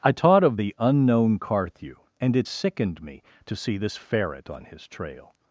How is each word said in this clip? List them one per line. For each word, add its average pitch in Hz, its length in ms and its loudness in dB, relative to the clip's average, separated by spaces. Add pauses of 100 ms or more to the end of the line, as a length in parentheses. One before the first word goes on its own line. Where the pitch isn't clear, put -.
I 139 80 4
taught 185 320 4
of 127 140 2
the 104 240 -2
unknown 117 600 4
Carthew, 90 560 -6 (260)
and 127 140 0
it 127 120 0
sickened 107 560 -4
me 73 220 -16 (240)
to 107 80 -6
see 104 240 -4
this 104 180 -4
ferret 78 540 -4
on 73 140 -14
his - 220 -20
trail. 67 460 -12 (180)